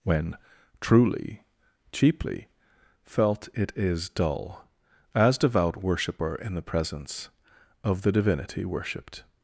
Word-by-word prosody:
When 80 -2 0 0.4
truly, 115 -2 +4 0.5
cheaply, - - +2 0.6
felt 105 -1 +1
it 100 -3 -2
is 90 -3 -1
dull, - - -3 0.5
as 125 +5 +6
devout 90 -10 +3
worshipper 90 -3 -2
in 110 -5 -7
the 85 - -4
presence 75 -4 -4 0.6
of 95 0 0
the 100 - +3
divinity 105 -2 0
worshipped. - - -7
95 Hz, 110 wpm, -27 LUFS, 85-105 Hz, 0.6 s, as